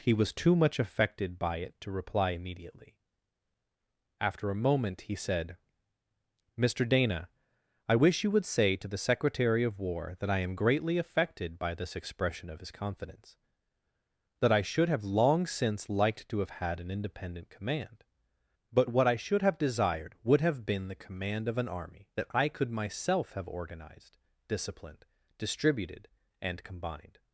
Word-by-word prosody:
He 120 - +4
was 110 -2 +2
too 175 +1 +5
much 155 -4 +4
affected 100 -5 0
by 85 -2 -2
it 90 +2 -9
to 100 - -9
reply 95 0 0
immediately. 90 0 -11 1.2
After 105 - -1
a 100 +5 -2
moment 130 -9 +2
he 105 - -6
said: 85 -3 -3 1.0
"Mister 125 +1 +2
Dana, 115 -9 +3 0.6
I 115 - +6
wish 160 - +6
you 210 - +2
would 210 -2 +4
say 95 -1 +3
to 100 - -10
the 100 -1 -5
Secretary 125 -3 +3
of 110 -4 -2
War 90 -2 -5
that 100 0 -1
I 95 - +2
am 90 0 -2
greatly 150 - +2
affected 165 - -1
by 85 -1 -2
this 90 0 -8
expression - - -5
of 80 - -12
his 90 -1 -11
confidence; 100 -1 -10 1.0
that 120 -2 +5
I 105 - +6
should 165 - +2
have 105 -10 -1
long 150 +10 +5
since 105 -10 -2
liked 105 +1 +1
to 105 -4 -1
have 95 - -4
had 85 -1 -4
an 85 +1 -9
independent 90 -3 -8
command, - - -6 0.7
but 125 0 +4
what 130 +1 +4
I 120 - +6
should 205 - 0
have 160 -6 +3
desired 100 - 0
would 145 +5 +6
have 155 -9 0
been 95 -2 -2
the 95 - -11
command 100 +3 -5
of 120 +1 -2
an 125 -1 -1
army 90 +2 -10
that - - -2
I 145 - +3
could 140 -4 -3
myself 115 - -1
have 95 -3 -6
organized, 85 -3 -12 0.3
disciplined, - - -6 0.3
distributed, 110 - -1 0.3
and 90 -1 -4
combined. 85 -5 -11
105 Hz, 165 wpm, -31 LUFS, 90-125 Hz, 1.2 s, I